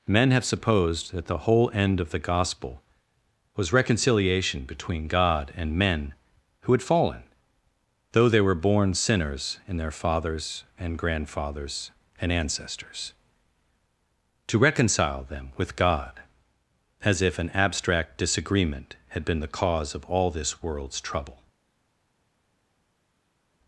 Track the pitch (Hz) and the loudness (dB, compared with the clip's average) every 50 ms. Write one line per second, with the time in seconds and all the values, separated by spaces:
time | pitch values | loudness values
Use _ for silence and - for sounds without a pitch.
0 | _ - 98 110 131 135 127 127 - - 113 - - 117 110 101 87 82 82 82 | _ 4 4 4 6 6 4 2 2 0 -4 -2 0 2 2 4 2 2 -2 -4
1 | - - - 90 80 - 90 80 - 113 113 113 120 - - 101 101 98 95 90 | -6 -8 -10 -10 -6 -6 -6 -2 2 4 4 4 4 2 2 2 2 2 2 0
2 | 87 80 - 85 - - 87 87 90 - - _ - 65 65 - _ _ _ _ | -2 -4 -6 -6 -2 0 0 0 0 -2 -4 _ -10 -12 -12 -14 _ _ _ _
3 | _ _ _ _ _ _ _ _ _ _ _ - 98 82 120 127 123 - 120 101 | _ _ _ _ _ _ _ _ _ _ _ -4 -2 2 2 2 4 4 0 2
4 | - 135 117 104 98 92 92 92 92 - - 71 65 - - - - - 90 78 | 4 4 4 4 4 4 2 2 0 -2 -6 -6 -10 -10 -12 -10 -6 -6 -6 -6
5 | 78 80 90 90 90 87 82 76 71 71 - 90 85 78 78 87 101 98 85 76 | -4 0 2 4 4 4 2 0 -2 -8 -10 -8 -6 -2 2 2 2 2 2 0
6 | 73 69 - _ _ _ _ _ _ _ _ _ _ - 123 117 - - 165 170 | -4 -8 -12 _ _ _ _ _ _ _ _ _ _ 0 0 0 2 2 2 2
7 | 139 90 64 - - _ _ _ _ _ _ _ _ _ _ _ _ _ _ _ | 2 0 -2 -8 -16 _ _ _ _ _ _ _ _ _ _ _ _ _ _ _
8 | _ _ - 113 120 120 110 110 101 95 92 80 82 101 104 104 101 95 87 - | _ _ 4 4 6 6 6 4 4 4 2 2 2 4 4 4 4 2 0 0
9 | - - 113 95 80 73 69 69 - - - - _ - 92 82 80 78 - - | 0 0 2 0 0 -2 -4 -6 -8 -10 -10 -12 _ -8 -6 -6 -4 -6 -8 -4
10 | - 82 82 82 78 82 80 78 - - - - - _ _ - 90 85 85 82 | -2 0 0 0 -2 -2 -6 -6 -8 -10 -12 -14 -16 _ _ -10 -8 -8 -6 -2
11 | - 85 80 78 76 - - 80 73 73 71 73 71 71 - - - - _ _ | -2 -2 -2 -2 -4 -6 -6 -8 -8 -6 -8 -8 -10 -8 -10 -10 -12 -14 _ _
12 | _ _ _ - 92 85 87 85 80 - - - 76 - - - - - - - | _ _ _ -6 -4 -2 0 0 0 -2 -4 -6 -8 -12 -14 -14 -16 -16 -14 -14
13 | - - - _ _ _ _ _ _ _ _ _ _ _ _ _ _ _ _ _ | -14 -14 -16 _ _ _ _ _ _ _ _ _ _ _ _ _ _ _ _ _
14 | _ _ _ _ _ _ _ _ _ - - 107 120 151 151 - 123 101 - - | _ _ _ _ _ _ _ _ _ 0 2 4 4 4 4 4 2 2 4 2
15 | 87 73 69 69 67 - 73 69 67 67 - - 92 - - - 92 90 85 73 | 0 0 -2 -8 -10 -10 -12 -12 -12 -14 -6 -6 -6 -6 0 2 4 4 4 2
16 | 69 - - - - _ _ _ _ _ _ _ _ _ _ _ _ _ _ _ | -2 -10 -16 -20 -20 _ _ _ _ _ _ _ _ _ _ _ _ _ _ _
17 | - 104 98 85 95 90 - - 87 85 - 95 98 98 87 - - - 87 85 | 0 0 2 4 2 0 0 0 -6 -2 0 2 2 2 0 -2 0 0 0 0
18 | 82 - - - 90 85 - - 80 - 98 98 92 78 71 65 - _ - _ | 0 -4 -4 -4 -2 -2 -2 -4 -2 0 2 2 2 0 -2 -6 -12 _ -20 _
19 | _ _ - 87 76 - 87 80 73 71 - - 101 90 82 80 76 76 - 80 | _ _ -10 -6 -2 -2 -2 -2 -4 -6 -2 0 0 0 2 0 -2 -4 -8 -12
20 | - - 90 92 92 90 80 80 73 - - - - 82 76 71 69 69 - - | -8 -2 0 0 0 0 -2 -4 -6 -6 -6 -6 -8 -6 -6 -6 -8 -8 -10 -10
21 | - - - 80 69 - - _ _ _ _ _ _ _ _ _ _ _ _ _ | -8 -6 -6 -6 -8 -8 -18 _ _ _ _ _ _ _ _ _ _ _ _ _
22 | _ _ _ _ _ _ _ _ _ _ _ _ _ _ _ _ _ _ _ _ | _ _ _ _ _ _ _ _ _ _ _ _ _ _ _ _ _ _ _ _
23 | _ _ _ _ _ _ _ _ _ _ _ _ _ | _ _ _ _ _ _ _ _ _ _ _ _ _